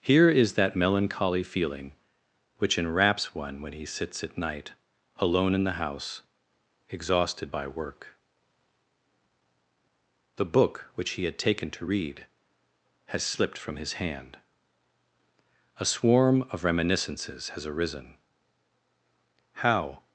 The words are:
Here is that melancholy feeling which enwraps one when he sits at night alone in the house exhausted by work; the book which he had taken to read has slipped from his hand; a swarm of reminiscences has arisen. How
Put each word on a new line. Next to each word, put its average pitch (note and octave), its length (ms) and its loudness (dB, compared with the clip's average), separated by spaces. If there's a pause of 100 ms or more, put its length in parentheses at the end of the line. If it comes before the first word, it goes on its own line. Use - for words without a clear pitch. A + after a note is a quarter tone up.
Here E3 280 8
is B2+ 220 4
that F#2+ 220 2
melancholy F#2 680 2
feeling C#2+ 500 -4 (680)
which - 200 0
enwraps F#2 560 2
one C#2+ 260 -8
when D2+ 140 -10
he D#2 100 -10
sits - 400 -8
at - 140 -10
night D#2 340 -6 (460)
alone F#2 360 4
in G2 100 2
the F#2 140 -2
house D2+ 440 -8 (680)
exhausted F2 640 -2
by D2 160 -4
work; C#2+ 500 -10 (2250)
the G2 100 0
book F#2 480 2
which - 180 -4
he F#2 120 -6
had D#2+ 160 -4
taken G2+ 320 0
to - 140 -10
read E2+ 420 -4 (800)
has - 180 -4
slipped - 320 -2
from D2+ 220 -10
his D2+ 160 -8
hand; C#2 420 -8 (1400)
a - 60 -4
swarm C3 680 4
of F2+ 100 -6
reminiscences E2+ 960 -2
has D2+ 100 -10
arisen. D2+ 500 -6 (1400)
How F2+ 460 0 (140)